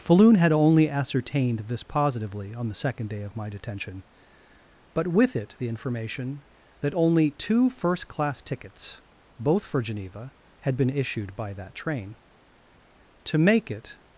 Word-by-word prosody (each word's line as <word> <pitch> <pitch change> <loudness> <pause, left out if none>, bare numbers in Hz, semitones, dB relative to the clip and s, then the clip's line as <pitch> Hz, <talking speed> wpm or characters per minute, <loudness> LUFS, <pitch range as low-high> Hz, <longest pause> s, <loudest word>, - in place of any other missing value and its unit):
Falloon 210 +7 +9
had 170 -5 +6
only 155 0 +6
ascertained 130 -3 -1
this 120 -1 -5
positively 110 -8 -2
on 120 -1 -5
the 105 - -9
second 120 -3 -2
day 105 0 -8
of 100 0 -11
my 105 -2 -7
detention, 100 -1 -9 0.9
but 165 +2 0
with 225 +9 +4
it 105 - -5
the 125 - -5
information 125 +4 -6 0.3
that 145 0 -2
only 165 -2 +4
two 230 - +2
first 180 -8 -2
class 145 -4 -3
tickets, - - -9 0.4
both 170 +9 +2
for 140 - -1
Geneva, 105 +1 -9 0.3
had 135 -2 -1
been 135 -2 +2
issued 115 -8 -3
by 105 -2 -7
that 95 -1 -14
train. 115 -10 -6 1.1
To 155 - +1
make 210 +6 +5
it 105 +1 -11
130 Hz, 150 wpm, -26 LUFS, 110-155 Hz, 1.1 s, Falloon